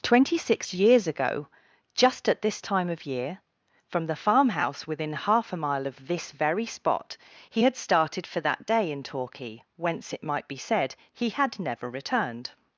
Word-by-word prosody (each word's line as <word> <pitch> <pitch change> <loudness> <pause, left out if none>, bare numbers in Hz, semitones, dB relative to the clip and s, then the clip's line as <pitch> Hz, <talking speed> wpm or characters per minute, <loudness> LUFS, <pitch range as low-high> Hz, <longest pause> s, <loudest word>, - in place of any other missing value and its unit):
Twenty 270 +8 +5
six 230 - 0
years 215 +4 +7
ago, 145 -2 -2 0.5
just 255 0 +4
at - - +3
this 215 0 -1
time 185 -3 0
of 170 -1 -6
year, 135 +7 -5 0.5
from 170 -2 -1
the 160 -1 -2
farmhouse 210 - +3
within 155 -1 -4
half 215 +9 +2
a 180 - -4
mile 140 -3 -2
of 135 0 -8
this 175 -2 -4
very 155 +9 0
spot - - -2 0.3
he 230 +1 +2
had 260 +1 +5
started 165 -1 +1
for 175 - -4
that - - -1
day 220 -5 +2
in 140 -2 -6
Torquay 125 -3 -8
whence 170 -1 -3
it - - -8
might 145 -1 -3
be 140 - -9
said 130 0 0 0.2
he 240 -2 -2
had 270 -2 0
never 125 -7 -4
returned. 130 - -3
165 Hz, 180 wpm, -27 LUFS, 140-220 Hz, 0.5 s, years